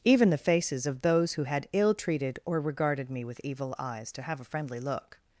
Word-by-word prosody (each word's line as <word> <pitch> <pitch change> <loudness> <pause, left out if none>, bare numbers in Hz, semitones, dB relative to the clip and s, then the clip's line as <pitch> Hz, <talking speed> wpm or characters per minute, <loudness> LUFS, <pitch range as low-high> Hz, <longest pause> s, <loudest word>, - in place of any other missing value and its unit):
Even 240 -4 +8
the 155 - +3
faces 160 -4 +2
of 130 -3 -3
those 170 +1 +4
who 155 - -2
had 140 0 -3
ill 205 +2 +5
treated 150 -10 -2
or 165 -1 0
regarded 145 -3 -1
me 125 -2 -5
with 120 0 -10
evil 135 -1 -5
eyes 115 -3 -6
to 130 - -9
have 160 -1 -5
a 125 - -13
friendly 140 -3 -6
look. 135 +2 -6
145 Hz, 220 wpm, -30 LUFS, 130-165 Hz, -, Even